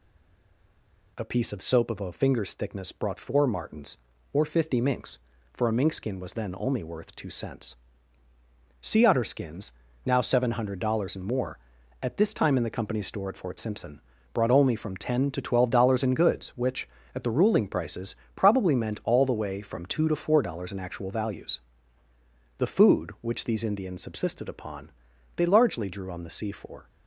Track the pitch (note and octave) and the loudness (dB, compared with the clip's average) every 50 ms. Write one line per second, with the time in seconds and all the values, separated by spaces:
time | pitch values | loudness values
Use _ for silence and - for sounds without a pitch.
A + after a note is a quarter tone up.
0 | _ _ _ _ _ _ _ _ _ _ _ _ _ _ _ _ _ _ _ _ | _ _ _ _ _ _ _ _ _ _ _ _ _ _ _ _ _ _ _ _
1 | _ _ _ - A2+ _ - B2 A2+ - G#2 F#2 - - - B2 A#2 - A2 F2 | _ _ _ -10 -8 _ 0 0 0 0 -4 -4 0 4 4 4 4 2 -4 -6
2 | G2+ F2+ E2+ - C3+ C3+ C3 A#2+ G2+ - - - A2 - - G2 F#2 - - _ | -6 -8 -2 0 2 2 2 2 0 -4 -4 -6 -6 -6 -6 -6 -6 -6 -4 _
3 | A2+ G2+ G2 - - - A#2 C#3+ C#3+ C3 G#2 F2 D#2 - - D#2 C#2+ - - _ | -4 -4 -4 -6 -8 0 2 2 2 2 0 -4 -6 -8 -12 -12 -12 -12 -14 _
4 | _ _ _ _ _ _ - C#3+ D#3 D3+ - E3+ D#3+ - - A#2+ A#2+ C#3 A#2 D2 | _ _ _ _ _ _ -2 -2 0 2 0 0 0 2 0 0 0 0 -2 -2
5 | - - - _ _ _ _ _ _ _ _ - B2 A#2 A2 A#2+ C#3 D#3+ - - | -6 -10 -10 _ _ _ _ _ _ _ _ 0 0 2 2 2 2 2 0 0
6 | - A2 G2 F#2 F#2 F2 - - G#2+ F#2+ F2+ - G#2+ C3 C#3 A2 E2+ D#2+ E2+ D#2+ | -4 -4 -6 -6 -8 -8 -6 -6 -6 -6 -6 -4 -4 -2 -2 -4 -4 -6 -10 -10
7 | D#2+ - - - - F#2+ - - - F2+ C#2 - - - - _ _ _ _ _ | -12 -14 -16 -14 -8 -4 -4 -2 -2 -4 -8 -12 -12 -14 -14 _ _ _ _ _
8 | _ _ _ _ _ _ _ _ _ _ _ _ _ _ _ _ - - - A3 | _ _ _ _ _ _ _ _ _ _ _ _ _ _ _ _ -4 2 4 6
9 | A#3 A3 E3 C3+ A#2 - - - F#2+ D#2+ D#2 F2+ - - _ _ _ _ _ _ | 6 6 4 4 0 -2 -4 -4 -6 -8 -8 -10 -10 -10 _ _ _ _ _ _
10 | _ B2+ B2+ B2+ B2 - - D#3 C3 A#2 A2 A#2+ A2 G2 G2+ F2+ A2+ G#2+ A2 A2 | _ 2 2 2 4 4 4 4 4 2 0 -2 -4 -4 -6 -4 -2 -2 -2 -2
11 | G2+ F#2 - F#2+ F#2 G2+ B2 C3+ G2 - - - _ _ _ _ _ _ _ _ | -2 -4 -6 -6 -4 -2 -2 -2 -2 -4 -8 -14 _ _ _ _ _ _ _ _
12 | - B2+ - - G#3 G#3+ - - F3 D3+ C#3 B2+ A#2 A2+ - - G#2+ G2+ A2 G#2+ | -6 -6 0 0 0 0 2 2 2 2 4 2 2 0 -2 -4 -4 -2 -2 -4
13 | G2 - - G#2 G2 F#2+ F#2+ - - F#2 - - - A#2 G2+ - - D#2+ D2 - | -4 -4 -6 -6 -6 -6 -8 -8 -10 -8 -4 -2 -2 -2 -2 -6 -8 -10 -12 -16
14 | _ _ _ _ _ _ _ A#2 A2+ A2+ B2 C#3 C#3 C3 A#2 G#2 - G2 F#2 - | _ _ _ _ _ _ _ 0 4 6 6 6 6 4 2 0 -4 -8 -8 -6
15 | - - B2 B2 C#3 C#3+ - - - - B2 A#2+ B2 A#2+ B2 A#2+ B2 B2+ C3 B2 | -4 -2 0 0 0 0 -2 -6 -4 0 2 2 2 4 4 4 6 6 4 4
16 | - B2+ B2+ B2+ E3+ D#3+ - - - - - B2 A#2+ B2+ B2+ - - _ _ - | 2 2 2 4 2 2 2 0 -6 -10 -6 -2 -2 -2 -2 -4 -10 _ _ -20
17 | _ - _ B2+ - A#2+ A2 C3+ F#3 A3+ G#3 C#3+ G#2 F#2 - F#2 E2 D#2 - F2+ | _ -10 _ -4 -4 0 2 4 4 4 4 2 0 0 -2 -4 -2 -2 -4 -4
18 | F#2+ - - _ - - _ - - G3 A3 C4 G#3+ F3 C#3 B2 A2+ A2 G#2+ - | -6 -8 -10 _ -16 -20 _ 4 4 6 6 6 4 4 2 2 2 0 -4 -4
19 | _ A2+ A#2 B2+ C3+ B2+ B2 G#2+ G#2+ G2 G2 G2+ A2 - - E2+ F2 - - - | _ 2 4 4 4 2 2 0 0 -2 -4 -6 -6 -8 -8 -10 -6 -6 -2 0
20 | D#3 D#3 D#3 - - - D#3 D3 A2+ F2+ E2 E2+ F2+ F2+ G2 G2 F#2 F2+ - - | 0 0 0 -2 0 2 2 2 2 0 -6 -6 -8 -6 -6 -6 -6 -8 -8 -8
21 | G2+ F#2+ G2 A2+ G#2+ A2+ F#2+ F2+ - - - - _ _ _ _ _ _ _ _ | -8 -4 -4 -2 -4 -4 -6 -8 -6 -6 -6 -6 _ _ _ _ _ _ _ _
22 | _ _ _ _ _ _ _ _ _ _ _ - C3 - - - G#3 A3 A2+ D#2+ | _ _ _ _ _ _ _ _ _ _ _ -4 -4 -2 4 6 6 6 6 4
23 | E2 - A2 _ - A#2 A#2 - - - A2+ G#2+ A2+ G#2+ G#2 G2+ F#2+ F#2 F#2 F2+ | 0 -10 -12 _ -6 -4 -4 -2 -2 -2 -2 0 0 -2 -2 -4 -4 -8 -6 -6
24 | - - - - - F3 - - - - - - - D#3 - - - - _ _ | -8 -6 -2 -2 -2 -2 -2 -4 -8 -10 -10 -10 -12 -12 -12 -12 -14 -16 _ _
25 | _ _ _ _ _ _ _ - E3+ E3+ F#3 A3 B3 G3+ - - G2+ F#2+ - G2+ | _ _ _ _ _ _ _ -2 2 4 6 6 6 4 2 -2 -4 -4 -4 -6
26 | F#2+ F#2 F2 E2+ E2+ E2 - - A2 G2+ G2 - - - D#2+ C2+ - _ _ _ | -8 -8 -8 -8 -6 0 0 0 0 0 -6 -8 -14 -16 -16 -18 -18 _ _ _
27 | _ | _